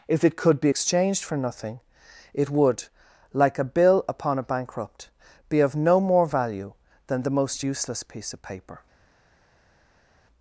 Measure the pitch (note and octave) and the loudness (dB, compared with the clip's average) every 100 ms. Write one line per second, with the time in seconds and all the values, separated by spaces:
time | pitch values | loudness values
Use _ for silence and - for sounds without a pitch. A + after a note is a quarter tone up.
0 | - D#3 E3+ - E3+ C#3+ D3+ C3+ - F3 | -2 2 2 2 2 2 2 0 -2 0
1 | F#3+ G3 - D3 B2+ - G#2+ A#2+ _ _ | 0 -2 -6 -4 -4 -6 -12 -12 _ _
2 | _ - - - C3+ C#3+ C#3 A2+ - _ | _ -20 -10 -6 -2 2 2 2 -8 _
3 | _ _ _ C3+ C#3 - C3 E3+ F3+ F#3+ | _ _ _ 2 2 2 -2 4 4 4
4 | - - D3+ C3+ A#2+ B2+ B2 - G#2 - | 0 -6 -4 -4 -4 -6 -6 -10 -12 -14
5 | - _ _ _ _ D3+ C#3 D3 D#3+ F#3 | -20 _ _ _ _ 2 2 2 2 2
6 | F#3+ F3+ E3 C#3+ A#2+ G2+ G2+ - _ _ | 4 2 2 0 -2 -6 -10 -16 _ _
7 | _ B2+ C3+ C#3 C3+ - C3+ C#3 - A#2 | _ -4 0 0 -2 -4 -6 -6 -8 -10
8 | - A#2 - - - F#2+ - E2+ _ _ | -12 -14 -14 -16 -14 -16 -14 -20 _ _
9 | _ _ _ _ _ _ _ _ _ _ | _ _ _ _ _ _ _ _ _ _
10 | _ _ _ _ | _ _ _ _